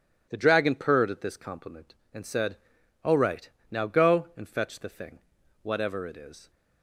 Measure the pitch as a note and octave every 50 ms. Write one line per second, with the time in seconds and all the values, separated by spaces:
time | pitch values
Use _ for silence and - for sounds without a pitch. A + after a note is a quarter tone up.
0 | _ _ _ _ _ _ - G#2+ A#2 D#3 E3 E3 D3 D3+ C3+ C3+ - - C#3+ C3
1 | A#2 G2+ G2 - - G2 - - - G2+ F#2 E2 - E2 E2+ D#2+ D2+ _ _ _
2 | _ _ - A2+ G2 - - A#2+ A2 G2+ G2 _ _ _ _ _ _ _ _ _
3 | - D3 D#3+ C#3+ B2+ G2+ E2+ - - - _ _ _ _ A2 A2+ A2 G#2 - D#3+
4 | E3 E3 F3 E3+ E3 - _ - G#2+ - _ A#2 A2 - - - - G2 - _
5 | F#2 D#2 D#2+ - _ _ _ _ _ _ _ _ _ G#2 G#2+ G#2+ G#2+ G2+ F#2+ G2
6 | F2+ E2+ D2+ D#2 D2 C#2+ D2+ - - _ _ _ _ _ _ _